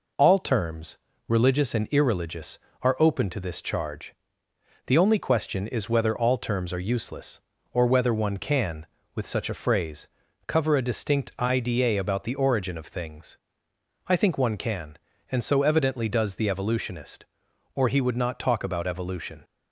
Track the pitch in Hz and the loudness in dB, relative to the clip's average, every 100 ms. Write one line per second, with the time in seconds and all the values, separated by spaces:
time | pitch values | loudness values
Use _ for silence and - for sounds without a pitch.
0 | _ - 147 190 - 120 85 80 80 - | _ 4 6 6 4 0 0 -6 -10 -14
1 | _ _ - 117 127 131 143 113 107 143 | _ _ 0 4 4 4 0 0 0 2
2 | 139 92 82 82 - - _ _ 127 127 | 2 0 -2 -6 -6 -8 _ _ -2 4
3 | 160 151 104 - 90 - - 92 78 76 | 2 2 -2 -2 -6 -6 -4 -4 -4 -8
4 | - _ _ _ _ _ _ _ - 135 | -16 _ _ _ _ _ _ _ 0 2
5 | 202 220 - 117 - 95 101 117 104 117 | 4 2 2 0 2 -4 -2 -4 2 2
6 | 110 110 117 123 - 98 87 90 92 120 | 2 2 0 0 -2 -2 -2 -4 -2 -2
7 | - 76 - - _ _ _ 123 123 127 | -2 -6 -10 -12 _ _ _ 0 2 4
8 | 120 110 104 98 - 147 95 80 - _ | 2 0 -2 -2 -2 -2 -2 -6 -12 _
9 | _ - - 113 - - - 107 82 76 | _ -6 -2 -4 -4 -4 0 0 0 -8
10 | - _ _ _ - 160 151 143 123 110 | -12 _ _ _ -2 -2 2 0 0 -4
11 | - 139 131 - 123 131 120 120 123 101 | 0 0 -2 -4 -2 0 0 0 2 0
12 | 95 98 - 139 135 113 92 82 76 92 | 0 -2 -4 0 0 0 -2 -8 -8 -8
13 | 80 78 - - _ _ _ _ _ _ | -8 -10 -16 -16 _ _ _ _ _ _
14 | - 180 196 147 123 107 117 95 78 76 | 0 2 2 2 0 0 -2 -4 -6 -14
15 | _ _ _ 127 - 139 143 156 135 127 | _ _ _ -2 2 4 4 4 2 0
16 | 113 113 107 - 104 92 101 113 - 85 | 0 2 0 0 0 0 0 0 -2 -8
17 | - - - _ _ _ _ - 127 139 | -10 -12 -16 _ _ _ _ -2 0 2
18 | 123 117 123 123 - 117 95 87 87 87 | 0 0 -4 -2 0 0 0 -2 -2 -4
19 | 90 90 - 76 - _ _ | -4 -6 -8 -14 -20 _ _